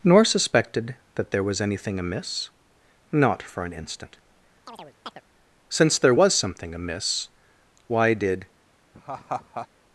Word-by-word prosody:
"Nor 200 +4 +9
suspected 120 - +1 0.2
that - - -5
there 100 - -1
was 100 +1 -2
anything 100 -1 -4
amiss?" 90 0 -5 0.6
"Not - - +2
for 90 - -9
an 85 - -10
instant." 80 -2 -12 1.5
"Since 160 -2 +4
there 125 - +6
was 190 +6 +6
something 85 - -2
amiss, 85 -1 -3 0.6
why 115 -1 +3
did 100 -3 -3
105 Hz, 110 wpm, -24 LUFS, 90-125 Hz, 1.5 s, Nor